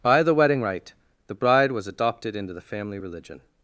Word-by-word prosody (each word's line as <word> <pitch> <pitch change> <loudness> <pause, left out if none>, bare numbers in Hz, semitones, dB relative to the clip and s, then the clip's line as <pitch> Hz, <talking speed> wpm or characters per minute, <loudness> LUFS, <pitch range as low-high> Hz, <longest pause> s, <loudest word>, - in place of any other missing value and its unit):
By 125 +6 +6
the 165 0 +3
wedding 145 -4 +3
rite 95 -5 -6 0.3
the 105 - -11
bride 130 +5 +4
was 110 -5 -6
adopted 115 +2 -4
into 95 -3 -8
the 90 - -14
family 105 +1 -9
religion. 90 -4 -14
110 Hz, 200 wpm, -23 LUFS, 95-130 Hz, 0.3 s, By